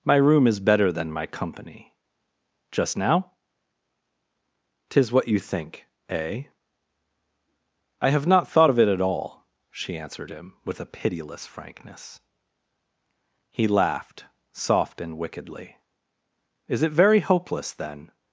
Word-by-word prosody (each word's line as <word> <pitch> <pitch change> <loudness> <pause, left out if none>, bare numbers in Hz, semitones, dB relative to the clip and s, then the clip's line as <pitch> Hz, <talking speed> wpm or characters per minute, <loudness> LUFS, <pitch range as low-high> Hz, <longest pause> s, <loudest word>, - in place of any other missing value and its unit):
My - - +4
room 140 -1 +6
is 110 -3 +1
better 100 -1 +4
than 80 -2 -5
my 80 0 -5
company - - -11 0.8
just - - -2
now? 175 - +1 1.6
'Tis 130 -5 +3
what 130 0 +3
you 110 -3 +2
think, 80 -5 -8 0.2
eh?" 80 - -5 1.6
"I - - +3
have 145 +1 +1
not 185 0 +5
thought 160 -2 +6
of 125 -3 +1
it 115 - +7
at 95 -2 0
all," 95 -1 -4 0.3
she 90 - -7
answered 80 -2 -11
him 90 +3 -15
with - - -7
a - - -12
pitiless 80 -4 -6
frankness. - - -17 1.3
He 110 - 0
laughed, 105 -1 -1 0.3
soft - - -1
and 80 -2 -9
wickedly. 85 0 -11 0.9
"Is - - -2
it 160 +1 +3
very 210 +3 +7
hopeless, 180 -3 -1
then? 75 +1 -11
105 Hz, 130 wpm, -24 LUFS, -, 1.6 s, it